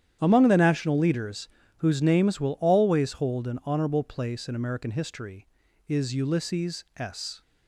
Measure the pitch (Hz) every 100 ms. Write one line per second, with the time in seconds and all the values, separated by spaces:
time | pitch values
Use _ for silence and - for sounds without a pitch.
0 | _ _ 160 233 254 185 170 156 160 147
1 | 170 127 104 104 - _ _ _ 160 143
2 | 156 170 196 185 139 147 165 190 214 160
3 | 135 - 139 123 120 120 - 147 156 151
4 | 143 - 120 120 - 120 120 123 123 113
5 | 160 - 107 95 _ _ _ _ - 147
6 | 131 131 135 165 - 175 175 - _ -
7 | 113 - - - _ _